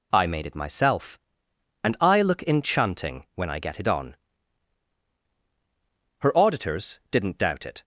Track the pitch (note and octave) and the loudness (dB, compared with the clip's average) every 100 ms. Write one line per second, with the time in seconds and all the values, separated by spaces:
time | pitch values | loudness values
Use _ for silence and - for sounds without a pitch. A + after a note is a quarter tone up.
0 | _ G#2 F2 D#2+ D2 D2 D2+ - C#3 G2+ | _ 2 2 -4 -8 -8 -6 0 0 0
1 | - - _ _ _ _ _ _ - A2+ | -6 -20 _ _ _ _ _ _ -4 2
2 | E3+ G3+ G3 F3 - D3+ - - A2 F2 | 4 4 4 0 0 0 2 0 0 -2
3 | D2+ C2 - - F2 D2+ D#2+ - G2+ D#2 | -6 -8 -14 -6 -6 -4 -8 -4 -2 -2
4 | C2 - _ _ _ _ _ _ _ _ | -4 -16 _ _ _ _ _ _ _ _
5 | _ _ _ _ _ _ _ _ _ _ | _ _ _ _ _ _ _ _ _ _
6 | _ _ C#3 E3 G#3+ E3 - D#2+ - - | _ _ 2 4 4 2 -4 -4 -6 -10
7 | _ B2 F#2+ E2+ F2+ D2 - - | _ -2 0 0 -2 -2 -10 -14